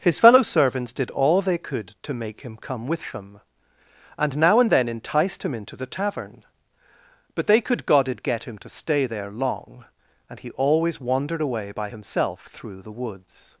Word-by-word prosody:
His 175 -5 +2
fellow 250 +3 +10
servants 130 - +1
did 135 -2 -3
all 155 +8 +3
they 185 -3 0
could 130 - -7
to 145 - -5
make 110 -3 -7
him 115 -5 -11
come 125 -1 -7
with 165 +2 -4
them, 100 -1 -12 0.8
and 150 -2 -1
now 170 +10 +6
and 235 - +3
then 125 - +5
enticed 150 - -1
him 185 -7 -2
into 110 -4 -9
the 130 - -6
tavern, 200 +9 -5 0.9
but - - -3
they 215 +2 +7
could 245 +1 -2
godded 135 -3 +2
get 120 -1 -2
him 115 -4 -10
to - - -15
stay 145 -4 0
there 105 -4 -6
long, 110 - -5 0.5
and - - -13
he - - -10
always 155 +4 +1
wandered 135 +6 -1
away 115 -8 -3
by 105 -1 -4
himself 105 -2 -4
through 95 -1 -12
the 110 - -12
woods. 105 -6 -10
130 Hz, 185 wpm, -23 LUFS, 110-160 Hz, 0.9 s, fellow